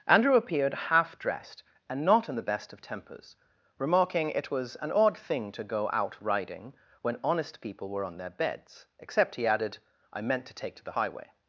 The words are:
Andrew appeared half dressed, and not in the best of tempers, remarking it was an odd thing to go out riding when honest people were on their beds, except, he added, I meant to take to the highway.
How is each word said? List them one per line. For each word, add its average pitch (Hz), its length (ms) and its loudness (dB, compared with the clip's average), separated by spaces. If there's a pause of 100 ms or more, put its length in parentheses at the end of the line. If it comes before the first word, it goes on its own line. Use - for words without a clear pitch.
Andrew 233 280 6
appeared 143 380 2
half - 460 2
dressed, - 440 -6 (260)
and 135 160 -4
not 214 240 4
in 131 80 -4
the 113 80 -4
best 104 300 -4
of - 80 -18
tempers, - 540 -12 (440)
remarking 165 520 2
it - 200 -4
was 127 260 -4
an 151 140 -8
odd 208 260 4
thing 113 360 -2
to 113 100 -8
go 104 280 -2
out 104 300 -4
riding 101 520 -4 (280)
when 117 220 -2
honest 156 380 -2
people 98 280 -8
were 98 160 -2
on 87 120 -8
their 90 140 -8
beds, - 560 -6 (120)
except, - 360 0
he 117 120 0
added, 110 300 0 (340)
I 104 100 -8
meant 127 260 -2
to - 60 -20
take - 220 -8
to - 80 -20
the 87 100 -10
highway. 104 400 -4 (180)